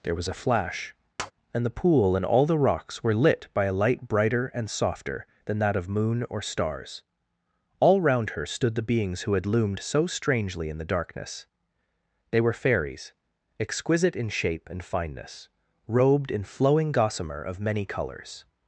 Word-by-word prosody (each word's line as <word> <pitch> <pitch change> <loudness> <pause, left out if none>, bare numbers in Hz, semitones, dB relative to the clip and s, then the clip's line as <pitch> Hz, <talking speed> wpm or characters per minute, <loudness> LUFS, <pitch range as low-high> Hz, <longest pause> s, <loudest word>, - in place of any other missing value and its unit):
There 85 - -2
was 90 +1 -5
a 95 - -4
flash, - - -2 0.6
and 120 +1 -1
the 120 - -5
pool 130 - +4
and 95 - -1
all 125 +8 +5
the 165 0 +2
rocks 135 -3 0
were 115 -2 +3
lit 105 - +3
by 100 - +1
a 95 - -1
light 125 +5 +1
brighter 110 +4 +2
and 120 -4 -6
softer - - -3 0.2
than 105 +1 -3
that 105 -1 +2
of 90 -2 -3
moon 110 +4 0
or 105 - -5
stars. 100 - -5 0.8
All 190 +3 +7
round 125 - +2
her 75 - -6
stood 120 - -1
the 115 0 -4
beings 100 -7 0
who 105 -3 0
had 95 0 0
loomed 100 -2 +1
so 150 +3 +1
strangely 100 - -2
in 80 - -9
the 80 - -7
darkness. - - -5 0.8
They 115 - +4
were 115 0 +2
fairies, 110 - -1 0.5
exquisite 170 +2 +1
in 115 -3 -4
shape 80 -5 -2
and 90 0 -9
fineness, 80 -7 -7 0.4
robed 135 +4 +4
in 105 - -3
flowing 150 +8 +2
gossamer 90 - 0
of 95 +4 -8
many 105 -1 -1
colours. - - -8
110 Hz, 175 wpm, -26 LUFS, 95-125 Hz, 0.8 s, All